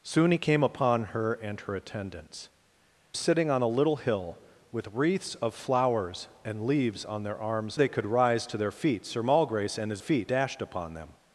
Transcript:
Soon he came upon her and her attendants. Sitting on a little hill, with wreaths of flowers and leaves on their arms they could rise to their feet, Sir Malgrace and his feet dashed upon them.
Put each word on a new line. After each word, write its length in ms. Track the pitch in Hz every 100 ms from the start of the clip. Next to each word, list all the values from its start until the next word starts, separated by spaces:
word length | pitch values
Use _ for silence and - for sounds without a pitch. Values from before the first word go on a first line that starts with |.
Soon 280 | - 160 170
he 60 | 170
came 260 | - 151
upon 420 | 131 - 131 120
her 280 | 107 113 110
and 260 | 113 107 104
her 140 | -
attendants. 760 | 95 - 110 98 87 78 - - _ _ _ _ _ _
Sitting 340 | - - 165 156
on 140 | 131
a 60 | 120
little 280 | 120 156 147
hill, 400 | 131 104 87 - - _ _
with 200 | 117 107
wreaths 420 | 107 156 190 -
of 180 | - 117
flowers 760 | - - 127 127 113 90 85 - -
and 200 | 110 107
leaves 400 | 113 147 120 101
on 200 | - 107
their 120 | 104 104
arms 400 | 110 110 107 143
they 120 | 135
could 200 | - 104
rise 400 | 120 123 117 -
to 100 | 107
their 140 | 104
feet, 340 | - 160 104 -
Sir 160 | 120
Malgrace 560 | 117 151 143 110 101 -
and 140 | 107
his 120 | 104
feet 340 | - 147
dashed 360 | 92 127 135 -
upon 320 | 98 92 82
them. 200 | 80 78 - _